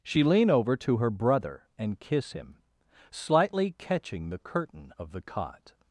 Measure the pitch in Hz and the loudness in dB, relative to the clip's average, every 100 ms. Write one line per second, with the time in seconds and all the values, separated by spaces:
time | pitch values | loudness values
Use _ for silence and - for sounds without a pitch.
0 | - 156 147 196 233 135 113 131 - 117 | 0 2 4 6 6 4 4 0 0 2
1 | 117 98 117 135 76 67 _ - 107 104 | 0 0 2 2 -2 -12 _ -6 -6 -6
2 | - 151 - - 65 - _ _ _ _ | -2 -4 -2 -14 -14 -20 _ _ _ _
3 | _ - - 156 196 190 190 - - 185 | _ -16 2 4 4 0 -2 -4 -4 -4
4 | - 95 82 90 - 170 160 78 71 - | -4 -8 -8 -8 -4 -4 -4 -14 -18 -14
5 | 82 92 - - 76 - - _ _ | -12 -12 -8 -8 -8 -10 -20 _ _